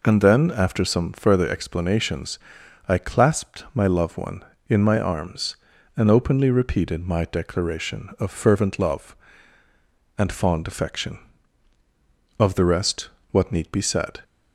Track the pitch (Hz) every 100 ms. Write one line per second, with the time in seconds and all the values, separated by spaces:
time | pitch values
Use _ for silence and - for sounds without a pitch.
0 | 117 107 98 120 165 117 92 - 92 90
1 | 85 - 113 95 73 - - 92 85 110
2 | - 69 80 - - - - _ - 90
3 | - - 131 156 - - - 120 98 87
4 | 85 - - 98 - _ _ 107 104 110
5 | 90 80 87 - - - _ _ _ -
6 | 107 113 - 135 135 123 127 104 82 82
7 | 87 85 82 87 82 - 85 80 - 104
8 | - - 101 - 110 101 101 - 90 71
9 | - - _ - _ _ _ _ _ _
10 | _ - 95 - 95 80 - - 76 -
11 | - - - _ _ _ _ _ _ _
12 | _ _ _ - 104 92 87 87 95 -
13 | - _ _ 95 87 85 78 98 - 85
14 | - - _ _ _